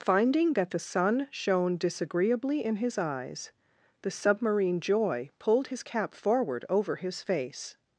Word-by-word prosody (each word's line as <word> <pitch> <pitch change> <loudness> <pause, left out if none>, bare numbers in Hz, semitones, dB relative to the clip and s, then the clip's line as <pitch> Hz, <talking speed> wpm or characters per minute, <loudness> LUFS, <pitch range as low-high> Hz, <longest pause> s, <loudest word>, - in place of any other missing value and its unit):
Finding 260 - +4
that 185 -8 0
the 175 - -2
sun 195 +10 +1
shone 180 -7 +1
disagreeably 185 - 0
in 225 -1 -1
his 240 +1 -2
eyes, 145 -9 -4 0.5
the 195 - -3
submarine 205 -3 +2
joy 180 - 0
pulled 235 +4 +3
his 255 -2 -7
cap 215 -8 -4
forward 210 - 0
over 200 +3 +1
his 185 -1 -6
face. 165 -11 -4
200 Hz, 145 wpm, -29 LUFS, 180-230 Hz, 0.5 s, Finding